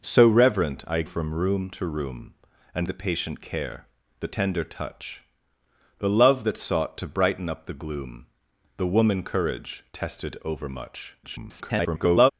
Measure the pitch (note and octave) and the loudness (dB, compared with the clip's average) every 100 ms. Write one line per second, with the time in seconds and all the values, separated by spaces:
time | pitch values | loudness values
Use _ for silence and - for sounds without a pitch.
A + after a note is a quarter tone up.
0 | - - A#2 A2 B2+ G2+ D#2+ C2+ - E2 | 2 6 8 8 6 4 -2 -4 -4 -4
1 | E2 E2 D#2 D#2+ F#2 G2 F#2+ - F2+ D2+ | -2 -4 -4 -2 0 0 -4 -6 -4 -4
2 | C2+ B1 A1+ _ _ _ _ - - - | -4 -8 -14 _ _ _ _ -4 -4 -4
3 | G2 E2 - D2 - D#2+ C2 A1 _ _ | -4 -4 -4 -8 -6 -6 -6 -8 _ _
4 | _ _ - - G2 F2 D#2 - D2 - | _ _ -8 -2 -2 -2 -6 -8 -10 -10
5 | - - _ _ _ _ _ _ _ _ | -16 -16 _ _ _ _ _ _ _ _
6 | G2+ G#2 B2+ C3 G#2+ - - E2+ D2+ - | 0 6 6 6 -2 -4 -2 -2 -2 -6
7 | D#2+ F#2+ F#2 F#2 F2 D#2+ - C#2+ D#2 D2 | -6 0 0 0 -6 -6 -10 -10 -8 -6
8 | C2 A#1 - _ _ _ _ - F2+ G2+ | -8 -14 -20 _ _ _ _ -4 0 4
9 | A2 F#2+ F2+ F#2+ E2 B1 - - _ - | 4 2 -2 -2 -2 -4 -10 -18 _ -10
10 | - - D#2 - E2+ D2+ C#2 C2 A#1 - | -8 -6 -8 -6 -6 -6 -6 -8 -12 -14
11 | - _ - - A2 - - G#2+ E2+ D#2+ | -18 _ -16 -14 -8 -8 -4 -2 0 2
12 | F2+ F2+ C3 | 4 6 6